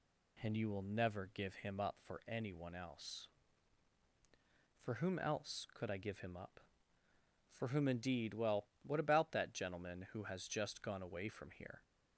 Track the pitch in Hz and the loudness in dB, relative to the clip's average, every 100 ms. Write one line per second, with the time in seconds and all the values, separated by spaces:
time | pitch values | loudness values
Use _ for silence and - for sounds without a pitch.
0 | _ _ _ - 110 107 110 101 98 107 | _ _ _ -4 0 2 2 2 0 4
1 | 117 104 92 - 98 - 101 98 101 - | 4 4 -6 -2 -2 -2 -4 0 0 -2
2 | - 92 - 113 107 85 85 90 87 71 | -10 -8 -4 -2 -2 -4 -6 -6 -8 -10
3 | - - - _ _ _ _ _ _ _ | -10 -10 -14 _ _ _ _ _ _ _
4 | _ _ _ - _ _ _ _ - 117 | _ _ _ -20 _ _ _ _ -4 2
5 | 170 175 143 151 - - - - 113 98 | 2 2 2 0 -2 -8 -8 -6 -2 0
6 | 101 95 92 90 95 - - _ _ _ | -2 -2 -6 -6 -10 -14 -20 _ _ _
7 | _ _ _ _ _ - 131 147 139 123 | _ _ _ _ _ -4 0 4 4 4
8 | 127 127 110 110 113 104 - _ - 151 | 2 2 2 2 4 4 0 _ -2 0
9 | 147 151 160 113 85 - 92 90 87 90 | 6 6 6 0 0 0 -2 -2 -6 -6
10 | 92 110 95 95 - 110 104 - - 95 | -6 -6 -4 -6 -2 -2 -2 -2 -4 -4
11 | 90 87 107 - - - - - _ _ | -4 -4 -4 -6 -14 -12 -12 -12 _ _
12 | _ | _